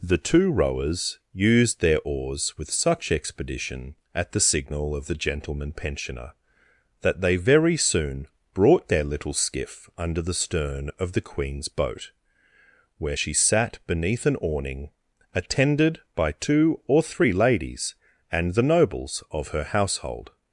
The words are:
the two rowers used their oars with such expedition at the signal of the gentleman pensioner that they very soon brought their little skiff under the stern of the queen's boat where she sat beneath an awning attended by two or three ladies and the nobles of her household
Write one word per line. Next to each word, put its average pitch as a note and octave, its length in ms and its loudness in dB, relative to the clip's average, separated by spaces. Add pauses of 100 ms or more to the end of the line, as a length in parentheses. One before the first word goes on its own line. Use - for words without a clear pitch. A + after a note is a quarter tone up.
the F2+ 140 2
two F3+ 340 4
rowers D2 680 0 (120)
used A2+ 480 4
their D#2 240 4
oars C#2 540 -6
with D2+ 140 -8
such - 400 0
expedition C2 840 -6 (200)
at F2 160 -4
the - 80 -2
signal D2 560 0
of C#2+ 100 -6
the F2 100 -4
gentleman D2 580 -4
pensioner C#2 600 -8 (680)
that F2 200 0
they F#2 140 4
very D3+ 420 4
soon C#2 500 -2 (280)
brought A#2 320 6
their D#2 160 2
little D2 300 -4
skiff - 680 -6
under E2+ 220 -2
the E2 120 -4
stern C#2+ 640 -4
of F2+ 160 -4
the - 80 0
queen's C#2 460 -6
boat - 440 -6 (880)
where D2 200 -4
she D2+ 180 -4
sat - 540 0
beneath F2 380 -2
an C#3 120 2
awning C#2 540 -6 (440)
attended D3 640 2 (160)
by D#2 160 2
two D3+ 560 2
or D3+ 160 4
three - 300 0
ladies F2+ 640 0 (360)
and F2 240 0
the A#2 80 0
nobles C3 680 0
of D2 160 -4
her D2 160 -4
household C#2 680 -4 (220)